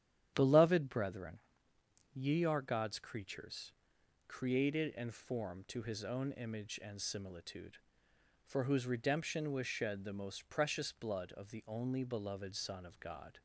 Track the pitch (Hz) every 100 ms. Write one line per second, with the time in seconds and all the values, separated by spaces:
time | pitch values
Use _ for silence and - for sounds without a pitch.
0 | _ _ _ - 135 151 165 180 139 120
1 | 98 95 82 98 _ _ _ _ _ _
2 | _ 135 135 160 165 147 135 117 110 -
3 | - 110 98 - 95 - - _ _ _
4 | _ _ - - 127 127 143 156 156 -
5 | 120 - - 123 98 92 95 123 117 107
6 | 101 123 139 - 113 110 101 - 104 101
7 | - 104 98 87 - 87 90 - _ _
8 | _ _ _ _ _ 143 127 139 123 120
9 | 135 151 - 160 151 135 120 - 113 101
10 | 101 101 98 - - - 147 - - -
11 | 113 95 90 - 101 110 - 110 123 131
12 | 127 117 101 98 98 101 - 92 90 -
13 | 87 76 - -